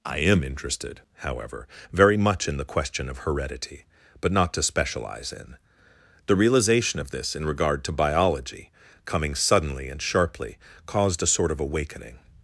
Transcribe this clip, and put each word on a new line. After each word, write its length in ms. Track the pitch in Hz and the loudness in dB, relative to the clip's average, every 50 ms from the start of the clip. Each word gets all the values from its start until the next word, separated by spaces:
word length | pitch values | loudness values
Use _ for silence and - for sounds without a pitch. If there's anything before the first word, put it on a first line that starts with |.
| _ | _
I 120 | 67 69 | -6 -4
am 260 | 73 76 92 104 87 69 | 2 4 4 4 4 2
interested, 580 | 67 65 65 - 62 - - - - - - - _ _ | -2 -8 -8 -6 -6 -6 -6 -6 -12 -12 -14 -20 _ _
however, 500 | - - 73 62 60 55 60 - - - _ - - - - | -8 -6 -6 -6 -6 -8 -10 -12 -14 -14 _ -20 -20 -18 -6
very 260 | - 85 98 104 107 | 6 8 8 8 8
much 300 | 107 101 104 98 87 - | 6 4 4 4 2 -2
in 100 | - 73 | -4 -2
the 80 | 69 67 | -4 -6
question 420 | - - - 73 - - - 67 | -2 -2 -2 -2 -2 -4 -6 -6
of 120 | 65 67 69 | -6 -8 -6
heredity, 680 | - 80 73 71 67 65 62 - - - - - _ _ _ _ _ - _ - | -4 -2 -2 -2 -2 -6 -8 -10 -10 -12 -12 -20 _ _ _ _ _ -20 _ -4
but 120 | - 87 | -2 0
not 220 | 92 101 90 82 - | 2 2 2 2 0
to 100 | 78 73 | -2 -2
specialize 680 | - - 80 71 - - 65 55 50 50 55 - - | 0 0 0 -2 -2 -4 -6 -8 -8 -10 -10 -12 -12
in. 260 | - - - - 62 - _ _ _ _ _ _ _ _ _ _ _ _ _ | -12 -12 -16 -18 -20 -20 _ _ _ _ _ _ _ _ _ _ _ _ _
The 80 | - 101 | 2 4
realization 640 | 92 107 117 131 131 107 113 117 120 113 - - | 4 6 6 6 4 4 4 2 2 2 0 -4
of 140 | 73 71 - | -6 -6 -6
this 240 | - 64 - - - | -8 -8 -8 -6 -6
in 100 | 78 78 | -4 -4
regard 380 | 78 73 69 82 76 73 71 - | -4 -2 0 0 0 0 -2 -4
to 60 | - | -6
biology, 800 | 80 73 78 73 76 82 92 92 78 67 65 - - - - _ _ _ - - - _ _ | -2 0 0 2 2 4 2 2 2 -2 -6 -12 -14 -16 -18 _ _ _ -20 -20 -20 _ _
coming 300 | - - 85 76 73 69 | -4 -4 -2 -2 -2 -2
suddenly 540 | - - - 107 98 80 73 67 65 67 65 | -2 2 4 4 4 2 0 -6 -8 -8 -10
and 120 | 71 78 | -10 -8
sharply, 560 | - - - 95 87 - - - - 57 - _ - - - - - | -6 0 2 2 2 2 -2 -10 -12 -12 -12 _ -20 -20 -20 -20 -14
caused 360 | - - 104 101 98 87 - | -4 0 0 2 2 0 0
a 60 | 85 | 0
sort 240 | 82 - - 90 80 | 0 2 2 2 0
of 80 | 78 71 | 0 -2
awakening. 600 | 73 69 76 78 73 - - - - - - - _ _ - - | -4 -2 -2 -4 -4 -6 -12 -16 -16 -18 -20 -20 _ _ -20 -20